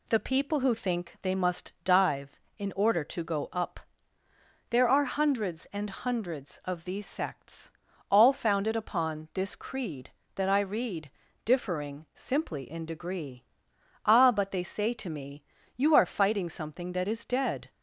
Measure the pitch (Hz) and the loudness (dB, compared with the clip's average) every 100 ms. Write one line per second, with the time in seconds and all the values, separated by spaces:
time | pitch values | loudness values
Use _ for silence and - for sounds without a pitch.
0 | _ 220 - 262 277 302 254 226 190 175 | _ -2 2 -2 0 0 2 0 0 -2
1 | 175 - 185 190 180 170 - _ - 185 | -4 -6 -4 0 0 -2 -12 _ 4 4
2 | 185 139 139 _ _ _ 202 196 214 180 | 4 0 -8 _ _ _ -6 2 2 2
3 | 147 - 165 156 135 180 175 - - _ | -2 -6 -2 -2 -2 -4 -4 -6 -20 _
4 | _ _ _ _ _ _ _ 240 247 277 | _ _ _ _ _ _ _ 2 4 2
5 | 269 285 302 254 202 160 - 202 208 - | 2 0 0 2 -2 -4 -8 -6 -6 -4
6 | 254 240 185 151 143 - - 175 175 196 | -4 -2 -4 -6 -8 -10 -6 -6 -4 -6
7 | 202 - 139 - - - - _ _ _ | -8 -6 -6 -8 -18 -20 -20 _ _ _
8 | _ 202 247 262 220 202 208 226 214 185 | _ 6 6 6 0 2 0 -2 -2 -2
9 | 160 156 156 - 190 - - 269 240 139 | -2 -4 -6 -4 -4 -6 -8 -4 -4 -6
10 | 127 _ _ - 190 196 196 214 247 170 | -12 _ _ -4 2 2 0 -4 -4 -6
11 | - _ _ _ - 254 - 160 143 143 | -8 _ _ _ 2 2 2 -4 -4 -10
12 | 160 - - 285 320 147 131 165 160 160 | -16 -18 -2 -2 0 -6 -6 -6 -6 -6
13 | 175 190 143 123 _ _ _ _ _ _ | -4 -4 -6 -10 _ _ _ _ _ _
14 | - 233 254 208 196 185 180 - 208 233 | 4 6 6 4 0 -2 -4 -2 -2 -2
15 | 180 151 139 143 _ _ _ - 294 294 | -4 -6 -6 -12 _ _ _ 0 6 6
16 | 180 - 202 214 170 - 151 151 180 180 | 4 2 2 2 -4 -6 -8 -6 -6 -2
17 | 185 220 - 254 254 135 - _ | -2 -4 -2 -2 0 -4 -10 _